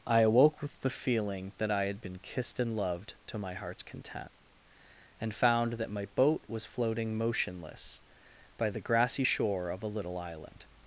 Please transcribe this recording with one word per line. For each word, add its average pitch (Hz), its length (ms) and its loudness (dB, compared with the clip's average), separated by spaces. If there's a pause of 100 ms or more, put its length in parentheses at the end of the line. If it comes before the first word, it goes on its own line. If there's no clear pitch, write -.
I 113 140 6
awoke 120 420 6
with - 180 -10
the 131 80 0
feeling 101 680 -2
that 107 100 0
I 101 160 2
had 98 160 -4
been 92 220 -8
kissed - 360 -4
and 117 160 0
loved 95 380 -2 (140)
to - 100 -6
my 95 160 -4
heart's 95 300 -8
content; - 480 -10 (880)
and 113 120 -2
found 120 440 4
that 113 160 -4
my 101 160 -4 (100)
boat 147 320 6
was 113 160 -4
floating 113 540 -2
motionless 104 840 -4 (560)
by 110 140 0
the 101 100 -6
grassy 120 460 2
shore 98 460 0
of 95 120 -4
a 107 60 -4
little 92 280 -4
island. 85 500 -10 (200)